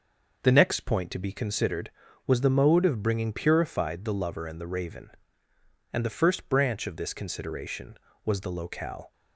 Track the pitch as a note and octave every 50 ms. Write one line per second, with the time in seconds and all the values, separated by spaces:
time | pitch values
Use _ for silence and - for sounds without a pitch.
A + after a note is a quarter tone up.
0 | _ _ _ _ _ _ _ _ - C3 B2+ C#3 - - - - _ - A#2 F#2+
1 | F2+ - - F#2 F#2 G2 F#2+ - A2+ G#2+ G2+ - A#2+ F#2 F2 E2 G#2+ - _ _
2 | - - - _ _ - C3 A#2+ C3 C3+ C3 C3+ C#3 D3 D#3+ F3 F3+ F3 B2+ G#2+
3 | G2+ A2+ A2+ A2+ A2+ A2+ G#2+ - - D#3 D#3+ D#3+ E3+ - - - E2+ D2+ E2+ F2+
4 | G#2 A2 G2+ G2+ F#2 F2 E2 E2 E2 D#2+ D#2+ E2 F2 F2 F#2 F#2 F2+ E2 - A#1+
5 | G#1+ - - _ _ _ _ _ _ _ _ _ _ _ _ _ _ _ - B2
6 | A2+ A2+ - - D#3+ F3 F#3 - - _ C3+ C3+ C#3+ C3 A2 - - G2 E2 D#2+
7 | E2+ - - - G#2 F2+ - - D#2 E2 D#2 C#2+ C#2 - - - B1+ A#1+ - _
8 | _ _ _ _ _ G#2+ G#2 G2 - F#2+ F2 F2 E2 F2 - - - B1+ G1+ -
9 | - - _ _ _ _ _